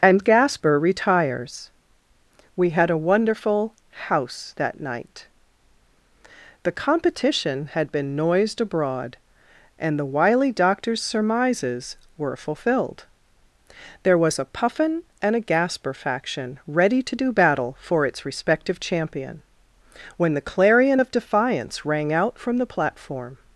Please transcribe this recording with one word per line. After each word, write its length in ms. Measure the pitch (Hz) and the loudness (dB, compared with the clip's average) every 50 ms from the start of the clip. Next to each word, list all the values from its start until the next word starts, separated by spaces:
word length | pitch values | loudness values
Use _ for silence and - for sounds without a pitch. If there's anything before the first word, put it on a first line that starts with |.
| - | 8
And 200 | 190 185 202 196 | 6 6 6 4
Gasper 560 | 233 220 233 262 285 - - - 156 147 143 | 4 4 4 4 2 -2 0 0 2 2 4
retires. 880 | 156 180 190 - - 208 185 175 165 135 123 123 123 151 - - - - _ _ _ _ _ _ _ _ _ _ _ _ _ - _ _ _ | 2 0 0 0 0 2 2 2 2 0 -4 -6 -8 -10 -14 -18 -18 -20 _ _ _ _ _ _ _ _ _ _ _ _ _ -20 _ _ _
We 160 | - 180 175 | 0 0 2
had 180 | 156 175 170 170 | 4 2 2 2
a 80 | 170 | 2
wonderful 760 | 156 156 170 196 220 226 226 220 - - 220 208 208 214 220 _ _ _ _ _ - - | 0 2 2 2 4 4 0 -2 -2 -2 0 0 0 -2 -4 _ _ _ _ _ -16 -4
"house" 480 | - 185 151 127 - - - - - - | -2 0 -2 -2 -4 -10 -16 -16 -16 -6
that 240 | - 147 120 - - | -4 -4 -4 -4 -8
night. 480 | - 135 120 120 - _ _ - - _ _ _ _ _ _ _ _ _ _ _ _ _ _ _ _ _ _ _ - - - - - - _ _ _ | -10 -8 -8 -10 -12 _ _ -20 -20 _ _ _ _ _ _ _ _ _ _ _ _ _ _ _ _ _ _ _ -20 -20 -20 -20 -20 -20 _ _ _
The 80 | 180 | -6
"competition" 960 | 170 - - 277 302 339 - 349 330 - - 277 294 - - 156 135 135 151 | -6 -2 0 0 0 2 2 -2 -2 2 0 0 0 0 -4 -4 -4 -4 -8
had 260 | 147 - 165 156 131 | -4 -4 -4 -4 -2
been 240 | - 147 139 139 139 | -2 -4 -4 -2 -2
noised 460 | 147 156 170 175 185 214 214 - - | -2 0 2 2 2 0 0 -2 -4
abroad, 560 | 233 202 - 160 147 135 131 127 127 123 - _ _ _ _ _ _ _ _ _ _ _ _ | -4 -2 -2 -2 -2 -2 -4 -6 -8 -10 -12 _ _ _ _ _ _ _ _ _ _ _ _
and 220 | _ - 160 151 147 | _ -4 -4 -2 -2
the 60 | 147 | -4
wily 480 | 135 135 147 165 202 233 254 277 269 226 | -2 0 2 2 4 4 4 2 0 2
doctor's 500 | - 180 185 196 - - 226 226 220 - | 2 2 2 2 0 -4 -6 -4 -4 -6
surmises 920 | - - 214 214 214 220 240 254 254 240 - - 123 123 123 127 - - - _ _ _ | -4 -2 -2 0 0 0 0 0 0 -2 -2 -4 -6 -6 -6 -10 -14 -18 -20 _ _ _
were 200 | - 147 135 127 | -8 -6 -6 -6
fulfilled. 720 | - - - 151 - - 233 254 254 160 - - - - _ _ _ _ _ _ _ _ _ _ _ _ _ - - - - - _ _ | -6 -8 -8 -8 -4 -2 0 0 0 -2 -4 -8 -16 -20 _ _ _ _ _ _ _ _ _ _ _ _ _ -20 -20 -20 -20 -20 _ _
There 140 | 190 180 | 4 4
was 220 | 165 165 160 - - | 4 4 2 0 -2
a 60 | 135 | -8
Puffin 580 | _ - - 240 240 - - 311 320 320 330 - _ _ _ | _ -4 -2 -2 -2 0 0 0 0 0 -4 -8 _ _ _
and 140 | - 208 226 | -2 0 0
a 60 | 233 | -2
Gasper 520 | 220 - 165 165 175 180 - - - 139 131 | -2 0 0 0 0 -2 -4 -6 -6 -8 -8
faction 680 | - - 143 127 127 - - - 147 127 123 131 - _ | -6 -6 -6 -6 -6 -8 -10 -10 -8 -8 -10 -12 -14 _
ready 380 | - 147 170 180 208 247 262 254 | -2 2 2 4 4 2 0 -2
to 140 | - - | -2 -4
do 160 | 233 262 262 220 | -4 -4 0 2
battle 420 | 202 180 160 143 131 123 123 135 | 4 4 4 4 2 -2 -6 -6
for 280 | - - - 180 156 147 | -12 -4 -2 0 2 2
its 200 | 131 - - - | 0 -2 -6 -12
respective 540 | 139 - - - - 156 - - - 175 - | -10 -10 -6 0 0 0 0 0 -6 -6 -4
champion 640 | - - 180 165 160 156 - 147 131 131 - 156 _ _ _ _ _ _ _ _ _ _ _ - - - - | -4 -4 -4 -4 -4 -4 -6 -10 -10 -10 -14 -18 _ _ _ _ _ _ _ _ _ _ _ -20 -20 -20 -2
when 180 | - 175 165 151 | 0 2 2 2
the 80 | 143 | 0
clarion 600 | - - - - 185 208 226 247 262 277 269 262 | -4 -4 0 4 6 6 6 6 6 4 4 2
of 120 | 254 - | 0 0
defiance 760 | - 240 - - - 208 226 254 220 135 107 - - - - | -2 -4 -2 0 0 2 2 2 0 -2 -4 -6 -10 -8 -4
rang 260 | 147 151 151 151 151 | -2 -2 0 0 0
out 240 | 156 165 185 240 - | 0 0 0 0 -4
from 220 | - - 247 240 247 | -6 -6 -4 -2 -2
the 80 | 254 | -2
platform. 720 | - - - 156 139 - - - - 147 131 123 120 135 _ _ _ _ | -4 -2 -2 -2 -2 -4 -8 -14 -12 -10 -10 -10 -12 -16 _ _ _ _